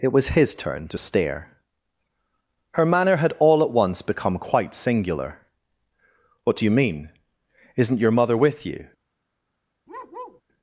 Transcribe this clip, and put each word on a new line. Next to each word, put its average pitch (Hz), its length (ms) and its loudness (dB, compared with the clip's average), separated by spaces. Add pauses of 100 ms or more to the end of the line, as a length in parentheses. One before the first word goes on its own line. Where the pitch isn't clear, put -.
It 131 100 0
was 135 180 2
his 147 260 2
turn 73 320 -8
to 82 100 -6
stare. 80 600 -4 (1160)
Her 160 100 2
manner 180 320 2
had 156 200 0
all 156 240 4
at 131 100 0
once 98 300 2
become 95 360 -4
quite 104 360 -2
singular. 90 680 -2 (1040)
"What 113 100 2
do - 80 -2
you 107 80 2
mean? 92 380 0 (680)
Isn't 120 240 2
your 113 160 2
mother 120 220 2
with 143 280 0
you?" - 220 -12 (1800)